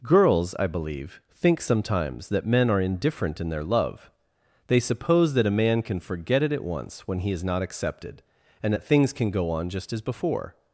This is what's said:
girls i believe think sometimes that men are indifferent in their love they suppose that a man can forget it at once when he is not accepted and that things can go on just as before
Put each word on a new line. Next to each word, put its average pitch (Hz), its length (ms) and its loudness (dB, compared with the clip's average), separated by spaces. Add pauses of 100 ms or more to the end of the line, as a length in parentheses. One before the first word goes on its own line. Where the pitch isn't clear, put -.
girls 117 520 4
i 98 100 0
believe 78 640 -6
think 170 320 2
sometimes 87 680 -2
that 98 140 0
men 120 280 2
are 98 100 2
indifferent 92 580 -2
in 82 100 -4
their 78 140 -4
love 87 460 -2 (560)
they 123 140 4
suppose 156 560 2
that 117 100 4
a 104 60 2
man 113 320 2
can 92 160 -4
forget 92 420 -2
it 147 100 -2
at 143 120 -4
once 78 440 -8
when 92 120 -2
he 98 120 -2
is 87 120 -4
not 92 180 0
accepted - 640 -8 (400)
and 107 100 0
that 104 120 -2
things 143 280 4
can 110 180 -2
go 90 200 0
on 82 180 -2
just 92 240 -8
as 113 80 -6
before - 560 -4 (180)